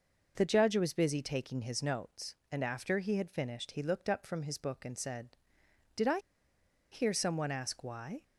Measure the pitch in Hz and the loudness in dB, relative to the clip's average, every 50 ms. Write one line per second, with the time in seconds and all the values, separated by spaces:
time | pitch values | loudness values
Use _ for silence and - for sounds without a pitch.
0 | _ _ _ _ _ _ _ - 196 - - 214 220 220 208 208 180 156 - - | _ _ _ _ _ _ _ 0 2 4 6 6 6 6 6 2 2 2 4 2
1 | 170 151 143 147 139 - 143 131 123 - 135 127 113 127 120 - 143 147 135 117 | 2 4 2 -2 -2 -2 -2 -2 -2 -2 -4 -4 -4 -2 -2 0 0 0 0 -2
2 | - - _ - - - - _ _ _ 147 143 135 120 123 - - - 185 196 | -4 -10 _ -10 -10 -10 -12 _ _ _ -2 -2 0 -2 -2 -4 -2 0 0 0
3 | 185 202 208 196 190 170 - - 135 123 120 117 - - - 147 143 151 185 - | 2 0 0 0 0 -2 -2 -2 -2 -2 -4 -6 -8 -6 -6 -4 0 0 -2 0
4 | - - 196 - - - 180 165 147 151 143 - - 143 131 - - 123 123 - | 2 0 0 0 -2 -6 -4 -4 -2 -4 -6 -4 -4 -4 -4 -4 -8 -8 -6 -6
5 | - 139 123 117 120 123 - _ _ _ _ _ _ _ _ _ _ _ _ - | -6 -6 -6 -6 -8 -12 -18 _ _ _ _ _ _ _ _ _ _ _ _ 2
6 | 220 254 311 381 - _ _ _ _ _ _ _ _ _ _ _ _ _ - - | 4 4 4 2 -2 _ _ _ _ _ _ _ _ _ _ _ _ _ -2 2
7 | 247 220 190 - - 180 165 160 151 143 139 131 127 - - - - 123 117 117 | 2 2 4 2 2 2 2 2 0 0 0 -2 -2 -4 -6 -6 -8 -8 -8 -8
8 | 113 135 208 302 _ _ _ | -6 -8 -8 -8 _ _ _